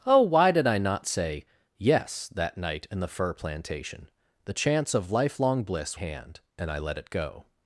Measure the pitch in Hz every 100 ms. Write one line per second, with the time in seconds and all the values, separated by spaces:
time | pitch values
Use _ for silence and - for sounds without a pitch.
0 | - 269 214 160 185 170 131 104 98 98
1 | - - 82 76 - _ _ _ 107 151
2 | - - - 85 85 - 87 76 - 98
3 | 87 - 90 82 80 76 - 76 - -
4 | - _ _ _ - 98 147 151 143 117
5 | 90 110 143 - 131 131 98 87 76 -
6 | 85 71 73 76 _ - 85 73 76 73
7 | - 95 76 50 _ _